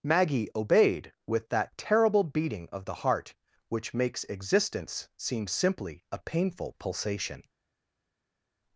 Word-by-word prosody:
Maggie 150 - +3
obeyed, 110 -1 +4
with 115 0 -1
that - - -1
terrible 215 -1 +5
beating 155 - -3
of 95 -1 -9
the - - -8
heart - - +1 0.3
which 115 -1 -4
makes 125 +1 0
existence 95 -1 -1
seem 115 -4 -3
simply 180 - -1
a - - -4
painful 175 +2 -3
pulsation. 100 -1 -4
125 Hz, 115 wpm, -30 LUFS, 105-175 Hz, 0.3 s, terrible